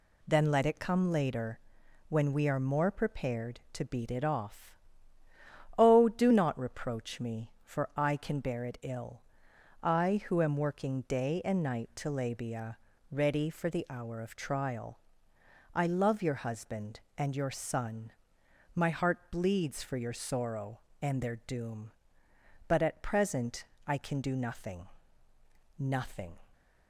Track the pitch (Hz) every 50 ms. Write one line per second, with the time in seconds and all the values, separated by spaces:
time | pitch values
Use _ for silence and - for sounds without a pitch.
0 | _ _ _ _ - - 156 151 151 151 143 139 135 151 156 - - - 180 180
1 | 185 175 170 151 139 131 127 117 113 113 113 - - - - - - - - -
2 | - - 151 156 143 143 135 151 147 147 135 135 131 131 139 147 165 196 - -
3 | 226 214 - - - 131 120 117 113 120 120 - - - - - 151 - - 123
4 | 117 - 123 127 143 156 151 123 104 104 - - - - - - - - - -
5 | - - - - - - - - - - - - - - - - 226 226 226 233
6 | 233 226 220 - 240 247 233 214 170 147 - - 127 123 - - - 127 117 113
7 | - - - - 120 120 113 113 117 - - - - - - - - - - -
8 | 147 147 147 143 - - 147 143 127 135 120 120 123 120 120 - - 135 127 123
9 | 113 117 120 120 - - - - - - - - - - - - - 170 165 165
10 | 175 185 202 208 - - 185 170 165 151 147 143 147 147 - - - 139 131 131
11 | 120 _ 139 127 127 139 160 185 - 190 190 185 160 135 123 117 117 - - -
12 | - 156 147 135 127 120 120 - 120 113 113 113 113 110 113 - - - _ _
13 | _ - 143 139 147 147 143 151 151 160 - - - 170 165 180 - - 131 123
14 | 117 113 117 113 113 110 - - - - 143 139 139 135 123 110 107 113 117 -
15 | _ - - _ _ _ _ _ _ - - - - - - 170 175 170 175 180
16 | 196 208 220 214 190 160 139 - - 120 113 - - _ 117 110 104 110 117 -
17 | - _ _ - 147 139 131 143 139 135 - - - - - 131 120 110 110 110
18 | 110 113 - _ _ _ _ _ _ _ - _ - - - 175 170 165 151 -
19 | 180 175 175 - - _ - 175 175 190 202 196 170 139 - - - - 143 127
20 | 117 120 117 - - - 135 123 123 117 113 107 104 104 117 - - _ - -
21 | - 143 135 127 120 120 120 113 - - 127 120 117 113 110 107 110 110 _ _
22 | _ _ _ - _ _ - - _ - - - - - 165 156 160 156 - -
23 | - - - 208 208 190 - 131 120 240 - - - _ - - - - 143 139
24 | - - 151 139 127 139 131 131 123 117 113 - - 110 92 87 90 92 - -
25 | _ - - - - - - _ - - - - _ _ - - 139 135 135 127
26 | 120 - - - 95 85 82 - - - - _ _ _ _ _ _